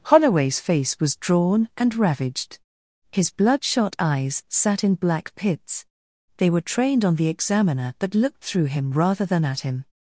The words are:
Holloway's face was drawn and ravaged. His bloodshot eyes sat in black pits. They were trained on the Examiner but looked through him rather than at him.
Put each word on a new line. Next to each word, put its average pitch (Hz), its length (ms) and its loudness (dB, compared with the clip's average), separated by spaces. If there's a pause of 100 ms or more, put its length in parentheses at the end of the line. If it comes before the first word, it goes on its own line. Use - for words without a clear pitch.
Holloway's 196 560 4
face 147 400 -2
was 151 160 0
drawn 180 640 0
and 240 180 0
ravaged. 139 640 -2 (520)
His 185 200 -2
bloodshot 226 680 0
eyes 139 500 -2
sat - 340 -2
in 196 120 2
black 170 400 -2
pits. - 500 -6 (520)
They 180 120 2
were 170 120 2
trained 254 440 0
on 170 100 2
the 160 120 0
Examiner 160 720 0
but 196 160 -4
looked 247 280 0
through 175 220 0
him 139 260 -4
rather 185 340 0
than 170 200 0
at 135 160 -4
him. 131 240 -6 (240)